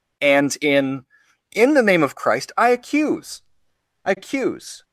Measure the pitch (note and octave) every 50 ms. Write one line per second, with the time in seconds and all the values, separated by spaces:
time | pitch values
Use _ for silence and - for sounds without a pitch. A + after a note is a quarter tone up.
0 | _ _ _ _ C#3+ C#3+ C#3 C#3+ C#3+ C3+ - - D3+ D3 C#3+ C#3 C#3 C3+ C3+ C3+
1 | _ _ _ _ _ _ _ _ _ _ - G3 A3+ C#4 D#4 C#4 A#3 G3+ F#3 E3+
2 | D3+ C3 - - - B2+ G#2+ G3 - - - - A3 A#3+ B3 B3 - - - D4
3 | D4+ C4 B2+ E2+ - - - - _ _ _ _ _ _ _ _ _ _ _ _
4 | _ F#3 G3 F#3+ - - - C4+ A#3+ D#3 G2 - - - - - _ _